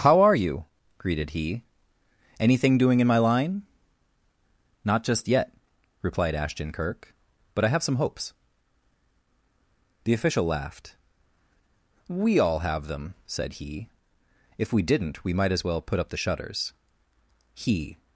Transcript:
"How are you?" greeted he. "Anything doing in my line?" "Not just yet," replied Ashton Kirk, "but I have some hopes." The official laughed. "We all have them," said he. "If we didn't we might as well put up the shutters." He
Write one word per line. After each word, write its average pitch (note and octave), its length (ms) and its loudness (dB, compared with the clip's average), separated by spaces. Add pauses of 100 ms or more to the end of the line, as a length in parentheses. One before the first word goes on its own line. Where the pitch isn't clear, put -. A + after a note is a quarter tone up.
"How D#3+ 200 8
are G#3 120 6
you?" F2 320 -2 (320)
greeted D#2 320 -4
he. E2 320 -6 (760)
"Anything B2+ 400 4
doing B2+ 220 4
in A#2+ 60 4
my A#2 120 4
line?" C3+ 480 0 (1160)
"Not A2 200 0
just A#2+ 240 -2
yet," - 280 0 (460)
replied E2+ 320 -2
Ashton D2+ 380 -6
Kirk, - 420 -8 (400)
"but - 100 0
I - 40 2
have D#3+ 160 0
some C3 140 -2
hopes." - 360 -6 (1700)
The A2+ 80 2
official A2+ 320 0
laughed. D2 500 -6 (1120)
"We G3 320 2
all E2 260 2
have D#2 220 -4
them," D2 260 -10 (140)
said - 340 -6
he. D2+ 280 -12 (680)
"If - 160 -4
we G#2+ 80 4
didn't F2 420 -2
we F2+ 120 -2
might G2 160 0
as F2 120 -2
well E2+ 200 -2
put - 160 -4
up E2+ 100 -4
the F2 80 -8
shutters." - 560 -6 (800)
He D#3 460 -4 (160)